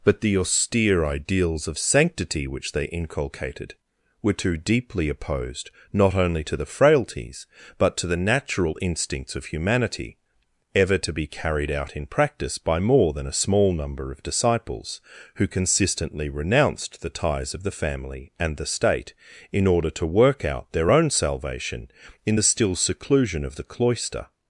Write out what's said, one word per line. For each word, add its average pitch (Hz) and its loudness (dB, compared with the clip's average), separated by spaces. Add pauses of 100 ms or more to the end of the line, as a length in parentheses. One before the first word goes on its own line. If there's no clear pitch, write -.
But 101 4
the 101 2
austere 95 2
ideals 80 0
of 80 -8
sanctity 92 0
which 67 -8
they 71 -2
inculcated - -8 (480)
were 104 2
too 87 -2
deeply 95 -2
opposed 64 -6 (200)
not 98 4
only 87 2
to - -4
the 69 -4
frailties 120 2 (320)
but 92 2
to - -4
the 85 0
natural 92 0
instincts 80 -4
of 67 -8
humanity 87 -2 (560)
ever 95 6
to - -4
be 78 -4
carried 76 -2
out 71 -4
in 73 -6
practice - -2
by 82 0
more 104 4
than 69 -6
a - -4
small 101 4
number 71 -6
of - -14
disciples, - -4 (340)
who 98 0
consistently 85 0
renounced 82 0
the 82 -6
ties 71 -4
of 92 -12
the 98 -4
family 67 -6
and 80 -2
the 73 -8
state - 0 (400)
in 98 4
order 85 4
to - -4
work 113 4
out 65 -6
their 82 2
own 156 4
salvation 65 -4 (380)
in 107 2
the 107 2
still 98 2
seclusion 95 0
of 67 -8
the - -10
cloister. - -4 (240)